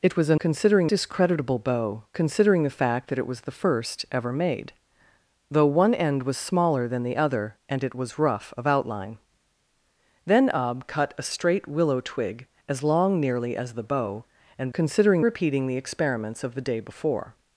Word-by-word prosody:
It 185 -1 +3
was 160 -2 +3
a - - +7
considering 175 +3 +4
discreditable 175 -8 +1
bow, 110 -2 -3
considering 175 +2 +4
the 140 -2 -2
fact 125 +1 0
that 135 - -3
it 130 - -1
was 125 -2 -8
the - - -11
first 115 -1 -1
ever 120 -1 -2
made, 170 +6 -2 0.8
though 150 +1 +4
one 210 +7 +6
end 145 - 0
was 135 0 -2
smaller 165 -9 +1
than 125 0 -3
the 125 +2 -4
other 125 -9 -1
and 135 -1 -2
it 130 -2 -3
was 130 +1 -7
rough 140 -9 0
of 120 +4 -7
outline. 115 -7 -1 1.1
Then 245 +7 +6
Ab 125 +1 -3
cut 145 -2 -2
a - - -7
straight 175 +3 0
willow 145 -4 +1
twig, 125 0 -6 0.2
as 140 0 -4
long 175 +5 +3
nearly 120 -4 -1
as 125 -1 -6
the 120 0 -7
bow, 110 -3 -4 0.3
and 130 -1 -4
considering 175 - +4
repeating 155 - +1
the 130 0 -2
experiments 120 -6 -3
of 130 -2 -6
the 135 - -6
day 120 -4 -3
before. - - -5
135 Hz, 180 wpm, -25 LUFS, 120-165 Hz, 1.1 s, a